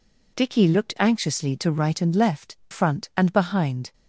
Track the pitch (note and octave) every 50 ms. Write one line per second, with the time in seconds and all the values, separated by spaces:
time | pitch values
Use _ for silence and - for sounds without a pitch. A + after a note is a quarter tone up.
0 | _ _ _ _ _ _ _ - C4 - - B3 G3+ E3 D#3+ G3 A3 - - -
1 | G3 A3 A#3 - - D#3+ - - - C#3 C3+ - - E3+ D3 D#3 D3+ D#3 D#3+ -
2 | F3+ E3+ E3 G3 A#3 G#3+ D3+ - - - - _ - _ - - F#3+ D#3+ C#3 -
3 | - - _ - F#3 F3 - G3+ F3+ F3 G3 G3 D#3+ C#3 B2+ B2+ B2 - _ _
4 | _